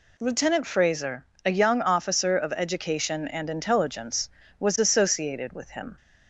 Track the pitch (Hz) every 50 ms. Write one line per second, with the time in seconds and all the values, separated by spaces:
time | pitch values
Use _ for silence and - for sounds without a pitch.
0 | _ _ - _ 233 247 247 - 285 320 330 330 233 - - 202 180 170 165 147
1 | 143 135 127 127 - _ _ _ _ 190 185 190 208 220 240 247 - 185 180 175
2 | - 202 180 - - 185 185 - - 151 - - 180 165 185 175 - 165 156 156
3 | - - 160 156 156 - - 165 156 156 160 160 156 202 240 220 165 139 - 113
4 | 117 117 - 123 - - - - - - - _ 190 202 190 214 220 208 - 226
5 | 202 185 - - 156 147 139 120 127 123 - - - - - - - 240 196 -
6 | _ _ _ _ _